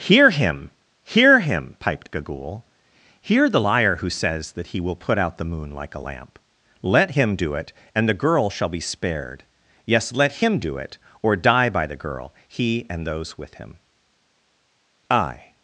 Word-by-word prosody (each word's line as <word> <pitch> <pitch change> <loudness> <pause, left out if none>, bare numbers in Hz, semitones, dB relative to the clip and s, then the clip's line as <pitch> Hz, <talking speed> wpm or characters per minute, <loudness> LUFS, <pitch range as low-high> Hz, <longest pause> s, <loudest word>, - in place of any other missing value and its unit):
"Hear 260 +8 +8
him! 80 - -2 0.3
hear 260 +3 +8
him!" 85 - -4
piped - - -5
Gagool; 75 - -10 0.6
"hear 265 +8 +4
the 280 - +2
liar 105 -3 +3
who 90 - -5
says 80 -3 -4
that 85 - -10
he 100 - -7
will 90 0 -4
put 90 +5 -2
out 85 -4 -2
the 85 0 -7
moon 75 -3 -9
like 70 0 -12
a 70 -3 -12
lamp. 70 -2 -13 0.4
Let 140 - +3
him 125 -8 +2
do 85 -6 -4
it, - - -8 0.2
and 110 +1 +2
the 110 0 -1
girl 150 -9 +2
shall - - -3
be 85 -2 -6
spared. - - -7 0.4
Yes, 115 +1 +1
let 145 - +1
him 220 -6 +3
do 70 - -6
it, - - -12 0.2
or 105 -2 +2
die 120 +7 +4
by 90 -8 -2
the 75 - -11
girl, 65 -3 -11
he 120 -1 -3
and 80 -2 -7
those 80 0 -8
with - - -15
him." - - -19 1.3
I - - -1
95 Hz, 180 wpm, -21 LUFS, 80-125 Hz, 1.3 s, Hear